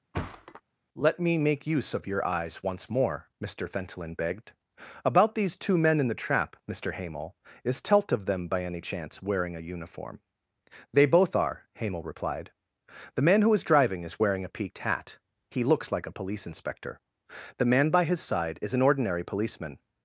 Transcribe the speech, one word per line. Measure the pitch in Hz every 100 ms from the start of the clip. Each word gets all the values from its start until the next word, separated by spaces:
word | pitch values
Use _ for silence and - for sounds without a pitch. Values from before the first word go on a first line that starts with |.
| _ - - - - - _ _ _
"Let | - 147 165
me | 170 165
make | 147 143
use | 151 156 -
of | 98
your | 95 98 85
eyes | 87 85 -
once | 95 92 -
more," | 123 113 69 - _
Mister | 98 -
Fentolin | 90 98 90 - 82
begged. | 85 85 92 - _ _ _ - -
"About | 127 135 214
these | 220 196
two | - - 175
men | 160 156
in | 131
the | 107
trap, | - 127 78 - -
Mister | 95 95
Hamel. | 87 87 76 80 _ - -
Is | - 131
telt | - 208 -
of | 117
them, | 98 92 87
by | 92
any | 90 87
chance, | - 95 78 -
wearing | 95 95 87
a | 85
uniform?" | 82 90 80 - - - _ _ _ _ _ - -
"They | 135
both | 143 165 190
are," | 101 78 - _
Hamel | - 110 87
replied. | 80 - 82 73 - _ _ _ _ - -
"The | -
man | 147 208
who | 214
is | 214
driving | - 151 120 90
is | 85 -
wearing | 104 95
a | 90
peaked | - 95 -
hat. | 113 - - - _ _ _
He | 131
looks | 120 151 -
like | 92 -
a | -
police | 95 104
inspector. | 90 80 - - - - _ _ _ - -
The | - 120
man | 127 151
by | 175
his | 160 175
side | - 95 82 80
is | 104
an | 127
ordinary | 131 139 110 87
policeman." | 87 101 110 - 78 71 _ _